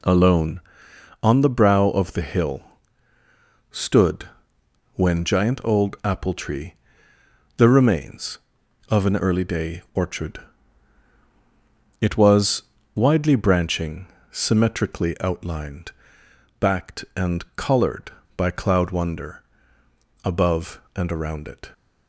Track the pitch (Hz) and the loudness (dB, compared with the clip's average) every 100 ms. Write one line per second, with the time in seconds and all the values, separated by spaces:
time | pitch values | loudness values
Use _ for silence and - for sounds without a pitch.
0 | - 90 90 87 80 82 _ - - - | 4 4 6 4 0 -6 _ -20 -20 -20
1 | - - 110 127 139 120 104 98 98 - | -20 -2 2 4 2 4 4 6 2 0
2 | 90 - 78 92 78 69 - _ _ _ | -2 -6 -4 -4 -4 -6 -14 _ _ _
3 | _ _ _ _ _ _ _ - - 127 | _ _ _ _ _ _ _ -12 2 4
4 | 87 80 - _ _ _ _ _ _ - | 4 0 -16 _ _ _ _ _ _ 0
5 | 92 85 85 95 107 131 - 104 101 - | 0 2 0 0 0 -2 0 0 0 -2
6 | 101 95 92 87 - 71 82 _ _ _ | -6 -4 -4 -6 -8 -8 -10 _ _ _
7 | _ _ _ _ _ - 117 135 123 82 | _ _ _ _ _ 2 6 6 4 2
8 | 57 - - - _ _ _ _ _ 110 | -4 -16 -16 -16 _ _ _ _ _ 0
9 | 95 101 92 90 90 85 80 82 _ - | 2 0 0 -2 -4 -6 -6 -10 _ -6
10 | 87 - 90 - - _ _ _ _ _ | -4 -6 -10 -10 -20 _ _ _ _ _
11 | _ _ _ _ _ _ _ _ _ _ | _ _ _ _ _ _ _ _ _ _
12 | 107 - 104 101 101 - _ _ _ - | -4 4 6 6 2 -4 _ _ _ 0
13 | 123 156 151 131 98 87 82 - 80 80 | 2 2 2 2 2 2 0 -4 -6 -10
14 | 90 _ _ - - 110 113 - 104 - | -16 _ _ -10 0 2 2 0 -6 -2
15 | 85 - 92 90 92 80 73 73 - _ | -4 -2 -6 -6 -8 -8 -10 -12 -18 _
16 | _ _ _ _ _ _ 98 92 - - | _ _ _ _ _ _ -2 -2 -6 -18
17 | - - 92 87 - - - 131 87 - | -12 -4 -4 -4 -8 -10 -2 0 0 -4
18 | - - _ - 90 - - 92 87 90 | -16 -20 _ -4 -4 -2 0 0 0 -2
19 | 85 82 76 - _ _ _ _ _ _ | -4 -6 -12 -16 _ _ _ _ _ _
20 | _ _ 101 87 87 82 87 - _ - | _ _ -6 0 0 0 -4 -16 _ -8
21 | 87 82 78 78 76 - - _ _ _ | -6 -4 -6 -8 -12 -16 -20 _ _ _